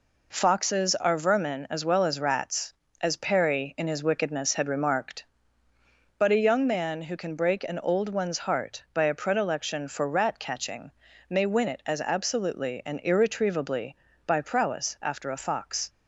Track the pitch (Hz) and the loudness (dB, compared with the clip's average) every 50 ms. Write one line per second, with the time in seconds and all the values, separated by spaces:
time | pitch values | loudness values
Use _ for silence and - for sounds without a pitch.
0 | _ _ _ _ _ _ - - - 180 185 202 - - 208 190 190 185 196 - | _ _ _ _ _ _ -4 2 4 4 4 4 2 0 0 0 0 0 -2 0
1 | - 170 170 156 156 180 208 214 170 147 139 135 143 - 165 156 156 165 175 190 | 2 2 2 2 2 2 2 2 2 -2 -4 -6 -6 -6 -6 -4 0 2 2 4
2 | 190 160 143 139 147 143 135 127 - _ - - - - _ _ _ _ _ _ | 2 2 0 0 0 0 0 0 -2 _ -6 -8 -8 -10 _ _ _ _ _ _
3 | - 170 156 - - - 202 190 175 156 143 135 135 139 - - 160 160 156 147 | -2 -2 -2 -4 -2 2 4 4 4 4 2 0 -2 -6 -6 -4 -2 -2 -2 0
4 | 143 160 156 - 160 147 151 165 151 - - - 143 143 139 139 147 147 135 131 | 0 0 2 2 0 -2 -2 -4 -2 -2 0 0 0 0 0 0 2 2 0 0
5 | - - - - - _ _ _ _ _ _ _ _ _ _ _ _ _ _ _ | -2 -6 -16 -16 -18 _ _ _ _ _ _ _ _ _ _ _ _ _ _ _
6 | _ _ _ _ 208 202 208 220 214 214 226 262 269 254 220 185 165 160 160 160 | _ _ _ _ 4 4 6 6 6 4 4 4 4 2 2 2 0 -2 -4 -6
7 | 165 151 180 175 - 165 160 151 170 175 190 202 - - 175 170 - 175 175 190 | -6 -8 -8 -6 -6 -8 -2 2 2 2 2 2 -2 -6 -6 -2 0 2 2 2
8 | 214 208 196 196 185 175 170 - - 196 170 131 - - - - - _ _ 165 | 0 0 -2 -2 -2 -2 -4 -4 -2 0 0 0 0 -4 -12 -18 -18 _ _ 2
9 | 156 151 147 - - 190 196 220 208 180 160 147 - - 160 147 143 135 - - | 2 2 2 0 0 0 2 2 2 0 0 -2 -2 -4 -4 -4 -6 -6 -2 -2
10 | 147 143 143 180 214 226 - _ - - 127 123 - - 98 117 - 147 _ _ | -2 0 2 2 2 2 -2 _ -8 -6 -6 -6 -6 -8 -8 -10 -12 -18 _ _
11 | _ - - - - _ 180 190 202 202 202 233 240 185 131 - _ - 156 147 | _ -20 -20 -20 -10 _ 0 2 2 2 2 2 2 0 -2 -4 _ -4 -2 -2
12 | - - 165 185 - - - 240 196 175 - - 135 127 127 - - 147 147 156 | 0 0 0 0 -2 -2 -2 0 0 -2 -2 -2 -4 -4 -4 -6 -6 -6 -8 -4
13 | - 175 175 196 226 220 - - 220 202 180 160 139 139 135 123 110 131 - _ | 0 2 4 4 4 2 2 0 0 0 0 -2 -2 -2 -4 -4 -4 -8 -14 _
14 | _ _ _ _ _ - 170 151 147 - - 247 233 151 117 - - - - _ | _ _ _ _ _ 0 0 0 0 0 0 0 0 0 -2 -4 -6 -8 -8 _
15 | - 151 143 - - 139 135 - - - 151 120 - _ - - - - _ _ | -6 -6 -6 -4 -6 -8 -8 -6 -4 -4 -4 -4 -6 _ -6 -6 -6 -8 _ _
16 | _ | _